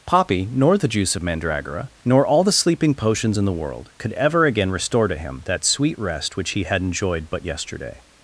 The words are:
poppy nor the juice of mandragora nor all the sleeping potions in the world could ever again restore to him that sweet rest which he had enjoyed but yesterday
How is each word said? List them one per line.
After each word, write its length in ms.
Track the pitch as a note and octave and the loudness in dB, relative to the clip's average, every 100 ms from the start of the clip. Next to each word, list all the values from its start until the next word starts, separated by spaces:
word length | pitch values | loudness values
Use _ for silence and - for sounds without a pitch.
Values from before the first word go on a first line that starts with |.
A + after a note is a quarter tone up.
poppy 420 | - F3+ - F2+ G2 | 2 2 2 0 0
nor 260 | C3 C#3 G3+ | 2 4 4
the 100 | C3+ | 2
juice 280 | G#2+ F#2+ | 0 0
of 100 | F#2 | -2
mandragora 640 | F2 D#2+ D#2+ D2 C#2 D#2 C3+ _ | -2 -2 -2 -4 -6 -8 -10 _
nor 220 | B2 C3 B2 | 2 4 4
all 160 | D3+ | 4
the 80 | F#3+ | 4
sleeping 440 | - F3 E3+ D#3 | 2 2 2 0
potions 440 | C3+ A2 A2 A2 G#2 | 2 0 2 0 2
in 80 | |
the 80 | G2 | 0
world 380 | F2 D2+ A#1+ - _ | 0 -4 -8 -14 _
could 140 | A2 | -8
ever 320 | F#2 D3 E3 | 0 2 4
again 260 | D#3 G#2+ F#2+ | 2 2 0
restore 360 | F#2 - B2 G#2+ | 0 0 2 2
to 100 | D2+ | 0
him 260 | D#2 C2 | -6 -10
that 200 | - F2+ | -4 -2
sweet 340 | - - D3 - | 0 0 0 0
rest 380 | G2+ D2+ - - | -4 -4 -6 -6
which 140 | F2+ | -4
he 120 | G#2 | -4
had 180 | F#2 F#2+ | 0 0
enjoyed 480 | F#2 F2 G2 E2+ D#2 | 0 -2 -2 -2 -4
but 160 | F2+ | -6
yesterday 600 | F2 D2+ - - C2 - - _ | -6 -8 -8 -10 -12 -14 -20 _